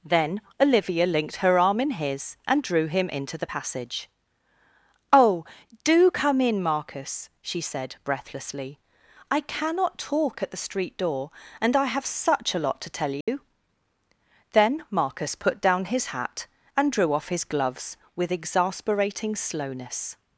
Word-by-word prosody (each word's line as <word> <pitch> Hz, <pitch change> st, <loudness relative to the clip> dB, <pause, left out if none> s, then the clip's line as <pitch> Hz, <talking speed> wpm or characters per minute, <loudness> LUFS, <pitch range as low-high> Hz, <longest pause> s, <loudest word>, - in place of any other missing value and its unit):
Then 170 Hz, +3 st, +2 dB, 0.2 s
Olivia 205 Hz, -11 st, +4 dB
linked 155 Hz, -4 st, -1 dB
her 180 Hz, -1 st, +5 dB
arm 195 Hz, +5 st, +5 dB
in 280 Hz, +3 st, +1 dB
his 140 Hz, -, -4 dB
and 275 Hz, +3 st, +3 dB
drew 165 Hz, -7 st, +1 dB
him 185 Hz, +3 st, 0 dB
into 140 Hz, +2 st, -6 dB
the -, -, -5 dB
passage. 130 Hz, -4 st, -6 dB, 1.0 s
"Oh, 215 Hz, -12 st, +8 dB, 0.4 s
do 340 Hz, +4 st, +8 dB
come 280 Hz, -4 st, +2 dB
in, 225 Hz, -7 st, +2 dB
Marcus," 150 Hz, -3 st, -3 dB
she 175 Hz, -, -4 dB
said, 130 Hz, -4 st, -6 dB
breathlessly. 140 Hz, 0 st, -6 dB, 0.5 s
"I 285 Hz, +2 st, +3 dB
cannot 325 Hz, +5 st, -2 dB
talk 290 Hz, -8 st, -1 dB
at -, -, -2 dB
the 185 Hz, -, -6 dB
street 190 Hz, -2 st, -4 dB
door, 150 Hz, -5 st, -2 dB, 0.3 s
and 230 Hz, +4 st, +3 dB
I 275 Hz, 0 st, +4 dB
have 265 Hz, +1 st, -2 dB
such 300 Hz, -, +1 dB
a -, -, +1 dB
lot 140 Hz, -4 st, -2 dB
to 170 Hz, -, -8 dB
tell 150 Hz, -3 st, -3 dB
you." 225 Hz, -, -4 dB, 1.1 s
Then 235 Hz, +8 st, +5 dB
Marcus 150 Hz, -5 st, -1 dB
put 205 Hz, -, -1 dB
down 185 Hz, -1 st, +3 dB
his 255 Hz, +4 st, -1 dB
hat -, -, -6 dB, 0.3 s
and 280 Hz, 0 st, +3 dB
drew 175 Hz, -10 st, +3 dB
off 150 Hz, +3 st, -1 dB
his 175 Hz, -2 st, -1 dB
gloves 130 Hz, -4 st, -3 dB, 0.2 s
with 180 Hz, 0 st, -2 dB
exasperating 200 Hz, +5 st, 0 dB
slowness. 135 Hz, -9 st, -5 dB
180 Hz, 150 wpm, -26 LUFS, 150-245 Hz, 1.1 s, Oh